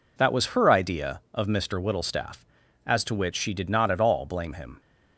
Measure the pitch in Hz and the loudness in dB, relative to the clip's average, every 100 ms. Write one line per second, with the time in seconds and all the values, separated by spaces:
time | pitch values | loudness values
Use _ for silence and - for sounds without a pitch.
0 | _ - 131 127 - 254 202 101 90 85 | _ 2 2 2 0 4 6 6 4 -4
1 | 69 67 _ - 104 104 - 92 98 95 | -4 -8 _ -4 0 0 -2 -4 -2 -4
2 | - 71 58 - _ _ _ _ - 117 | -4 -6 -8 -16 _ _ _ _ -2 -2
3 | - 107 90 - - 95 87 110 113 90 | 0 -2 -2 -2 -6 -4 0 0 2 2
4 | 113 76 71 87 82 69 62 - _ _ | 2 2 -2 -6 -6 -10 -14 -18 _ _
5 | _ | _